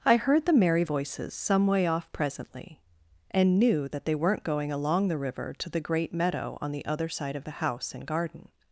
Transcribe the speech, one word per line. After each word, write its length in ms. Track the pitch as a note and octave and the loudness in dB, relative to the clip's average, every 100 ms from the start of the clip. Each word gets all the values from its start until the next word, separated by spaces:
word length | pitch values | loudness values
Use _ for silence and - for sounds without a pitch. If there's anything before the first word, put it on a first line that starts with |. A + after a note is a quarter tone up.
I 140 | - A#3 | 4 2
heard 280 | C4+ D4+ | 4 2
the 80 | D#4+ | 6
merry 300 | D4+ F3+ E3 | 6 6 4
voices 520 | E3+ D3 C#3+ - G#2+ | 2 -2 -4 -6 -8
some 340 | - - G3 G3 | -8 0 2 4
way 180 | G3 F3 | 2 2
off 240 | E3 - | -2 -4
presently, 680 | - D3 - - - - D#3 _ _ _ _ _ | -4 -4 -2 -12 -14 -16 -20 _ _ _ _ _
and 300 | F#3+ F#3 F#3 | 4 6 6
knew 280 | A#3+ D#3+ C#3 | 4 4 0
that 160 | C#3+ D#3+ | -4 -2
they 100 | D3+ | 0
weren't 280 | E3 G#3 | 2 0
going 280 | - D3 D3 | -2 -2 -2
along 360 | C#3+ D3 F3 G3 | -2 0 0 0
the 100 | D#3 | 0
river 360 | C#3 B2+ D3 C#3 | -4 -6 -10 -8
to 100 | E3 | -6
the 140 | E3 | -6
great 320 | D3+ E3 E3+ | -2 -2 -2
meadow 440 | E3+ F3+ - A#2+ - | -2 -2 -2 -6 -6
on 100 | D3 | -6
the 140 | C#3+ - | -6 -4
other 240 | D3+ E3 | -4 -4
side 260 | - C#3+ C#3 | -6 -6 -6
of 100 | |
the 80 | D3 | -10
house 440 | - D3+ B2 - - | -4 -4 -4 -8 -10
and 100 | - | -6
garden. 440 | D#3 E3+ D3+ - _ _ | -4 -4 -8 -20 _ _